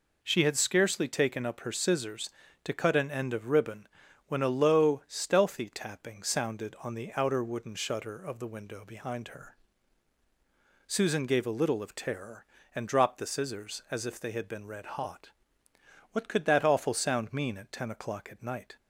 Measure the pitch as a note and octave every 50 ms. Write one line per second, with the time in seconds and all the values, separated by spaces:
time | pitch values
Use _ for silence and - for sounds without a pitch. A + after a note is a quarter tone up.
0 | _ _ _ _ _ - - F3+ D3 D3+ C#3+ - - - - F3+ G3 G3 - -
1 | E3 - - - C#3+ C3 - C3 B2 A#2+ A#2 - - A#2+ G#2+ - - F#3 F3+ D3
2 | A#2+ G#2+ G#2+ - - - _ - - _ _ _ _ - C3+ - - E3+ D#3 D3
3 | C#3 C#3+ D3 C3+ C3 C3 A#2+ A2+ A2 A#2+ C#3+ D3+ - A2+ G#2 G#2 G#2 _ _ -
4 | - - - _ _ _ D3 C#3 C3+ C3 B2+ C3 D3 D#3 D#3 D#3+ D#3 D3+ C#3+ C3+
5 | _ _ - - - - - F#3 G3+ F#3+ - - A#2 G#2 _ - - A2 G2+ _
6 | - A#2 G#2+ G2+ G2+ - - D3 A#2+ A2+ A2 G#2+ A2 G#2+ - - - B2 A#2 A2+
7 | A#2+ F#3+ - C#3 C3+ C3+ C3+ B2+ A#2+ A#2 A#2 A#2 - A#2 G#2 - - - A#2+ A2
8 | G#2+ A2+ G#2+ A#2 F#3+ E3 B2+ A#2 B2 A2+ A2 G#2+ G#2 G2+ A2 G2 G#2 G2+ A2+ G#2+
9 | - C3 A#2+ A#2+ A2+ - - - - - _ _ _ _ _ _ _ _ _ _
10 | _ _ _ _ _ _ _ _ _ _ _ _ _ _ _ _ _ - - -
11 | G3 E3+ D3+ D#3 C3+ B2 C3+ B2 A2+ A#2+ A2 A#2 D#3+ D#3+ B2+ G#2 G#2 G2 - -
12 | - C3+ A2 F#2 F#2+ A2 A2+ - _ _ _ _ _ _ _ C3 A#2 G#2+ - C3+
13 | B2+ B2 - - A#2+ - - - C#3 C3+ A2+ G2+ G#2+ G#2+ - - _ _ C3 A#2
14 | A2 B2 - - - A#2 G#2+ A#2 G#2+ G2 A2+ G#2 G#2 G#2 G#2+ G#2 G2+ - - -
15 | C#3 G2 - - - - _ _ _ _ _ _ _ _ _ _ _ - - -
16 | _ _ _ A3 - - - G#3 D#3 - D3+ C#3+ D3+ D#3 D3 B2+ - C#3+ A#2 -
17 | - D3 C3 A#2+ A2+ G#2 - C#3 D3 B2+ G#2 F#2+ G#2 _ - - C3 A2+ G#2+ _
18 | - - G#2 G2+ - - G#2 _ - A#2+ B2+ A2+ - _ - _ _